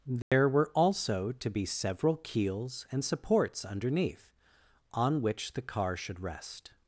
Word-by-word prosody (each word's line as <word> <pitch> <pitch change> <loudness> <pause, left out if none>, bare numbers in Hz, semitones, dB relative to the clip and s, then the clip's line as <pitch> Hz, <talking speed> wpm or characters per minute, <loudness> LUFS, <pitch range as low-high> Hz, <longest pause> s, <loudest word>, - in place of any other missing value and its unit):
There 130 +1 +4
were 150 +2 +3
also 155 - +3
to 125 -2 -5
be 105 -2 -2
several 95 - 0
keels 110 +4 -3
and 135 +1 -2
supports 215 - +1
underneath, 125 - -2 0.6
on 130 +6 +2
which 110 -1 -2
the 135 - -5
car 100 -6 -2
should 95 0 -8
rest. 90 -4 -10
120 Hz, 140 wpm, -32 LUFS, 100-140 Hz, 0.6 s, There